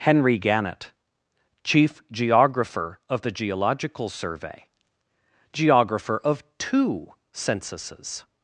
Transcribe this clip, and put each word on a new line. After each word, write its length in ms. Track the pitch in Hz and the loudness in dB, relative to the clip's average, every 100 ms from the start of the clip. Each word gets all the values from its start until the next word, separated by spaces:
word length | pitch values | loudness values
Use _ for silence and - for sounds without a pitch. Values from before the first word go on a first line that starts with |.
Henry 380 | - 151 127 113 | 4 4 4 2
Gannett, 540 | 101 107 95 - - _ _ _ _ _ _ _ | 2 0 -2 -8 -18 _ _ _ _ _ _ _
Chief 380 | - 151 151 - _ | 0 2 2 -2 _
Geographer 880 | 110 117 113 139 127 113 101 82 98 _ | -6 2 4 4 2 -4 -6 -8 -12 _
of 140 | 127 | -6
the 100 | 120 | -6
Geological 760 | 101 107 95 101 135 - - 110 | -4 -4 0 -2 -2 -6 -8 -10
Survey, 600 | - 87 80 78 - _ _ _ _ _ _ _ _ _ | -8 -8 -8 -12 -16 _ _ _ _ _ _ _ _ _
Geographer 720 | 135 156 127 107 107 - 110 | 0 4 6 4 -2 -4 -2
of 180 | 147 143 _ _ | -2 -4 _ _
two 540 | - 269 254 92 - _ _ | -2 0 0 -4 -10 _ _
censuses. 920 | - - 101 - 87 - 76 - - _ _ | -8 -4 -4 -6 -14 -14 -16 -16 -16 _ _